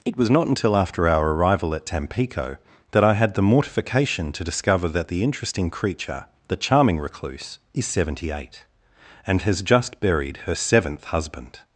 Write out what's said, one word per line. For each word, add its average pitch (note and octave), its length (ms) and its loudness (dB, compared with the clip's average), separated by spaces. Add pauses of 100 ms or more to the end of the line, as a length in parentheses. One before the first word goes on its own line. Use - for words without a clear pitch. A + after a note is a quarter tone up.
It A#2 140 0
was A#2 140 4
not D#3 160 4
until A#2 280 2
after F#2 320 2
our D#2 240 4
arrival F2 440 2
at D#2 120 -10
Tampico D2 680 -4 (360)
that G#2 120 6
I G#2 120 6
had G#2+ 180 2
the G2+ 80 0
mortification A2+ 920 0
to E2 140 -8
discover F2+ 420 0
that E2 220 -2
the F2+ 160 -2
interesting G#2+ 480 -4
creature, D#2+ 540 -6 (240)
the - 80 -2
charming B2+ 420 2
recluse, C#2 580 -10 (160)
is - 140 -6
seventy D#2 440 -4
eight, D2 340 -12 (600)
and F#2 160 0
has F#2+ 220 -2
just A#2+ 360 0
buried D2 460 -2
her F2 80 -4
seventh E2 520 0
husband! D2+ 560 -8 (140)